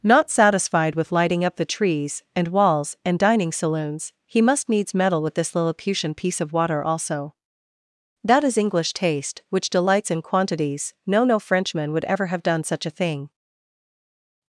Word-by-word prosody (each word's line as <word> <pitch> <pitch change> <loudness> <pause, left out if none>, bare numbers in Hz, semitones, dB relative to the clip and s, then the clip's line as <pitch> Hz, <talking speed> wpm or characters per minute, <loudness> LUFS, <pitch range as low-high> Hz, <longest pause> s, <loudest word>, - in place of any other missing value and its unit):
Not 245 +9 +6
satisfied 185 - +4
with 160 +1 -3
lighting 175 +1 +2
up 180 0 -3
the 165 - -1
trees, 150 -9 -2
and 180 -1 0
walls, 170 -5 +2
and 175 -1 0
dining 200 -4 +3
saloons, 155 -2 -4
he 230 - +1
must 265 +5 +3
needs 205 -5 -1
meddle 185 -4 +2
with 155 0 -4
this 170 -1 -2
lilliputian 165 0 -2
piece 180 0 -3
of 160 -3 -4
water 165 -3 0
also. 155 -2 -4 0.9
That 245 +7 +5
is 260 -5 +1
English 180 -7 +1
taste, 155 -7 -3
which 190 -1 0
delights 195 +3 +2
in 165 -2 -3
quantities: 160 -6 -2
no 210 +4 +3
no 240 -3 +4
Frenchman 185 -6 -1
would 160 - -2
ever 195 +1 -1
have 180 -1 -4
done 165 -2 0
such 160 +1 -4
a 160 - -9
thing! 155 -6 -4
175 Hz, 170 wpm, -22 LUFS, 160-195 Hz, 0.9 s, Not